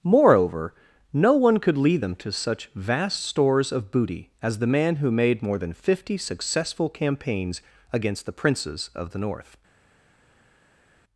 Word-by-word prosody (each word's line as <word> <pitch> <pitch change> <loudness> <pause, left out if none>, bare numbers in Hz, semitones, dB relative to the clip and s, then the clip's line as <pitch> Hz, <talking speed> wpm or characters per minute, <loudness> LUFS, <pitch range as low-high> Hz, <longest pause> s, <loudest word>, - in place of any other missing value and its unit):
Moreover, 90 - +5 0.4
no 215 - +6
one 240 -6 +5
could 175 -7 +1
lead 150 +5 +3
them 90 -8 -4
to 105 - -9
such 110 +4 -4
vast 120 - -2
stores 135 -2 +2
of 110 -7 -4
booty 110 -9 -2
as 115 -1 -2
the 120 - 0
man 155 +6 +2
who 140 -3 0
made 120 0 +2
more 100 -1 -1
than 90 -3 -7
fifty 190 - -1
successful 165 -3 -2
campaigns 120 - -4 0.3
against 110 -4 -3
the - - -8
princes - - -2
of 85 -1 -9
the 95 - -8
north. 100 0 -8
125 Hz, 150 wpm, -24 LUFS, 100-165 Hz, 0.4 s, no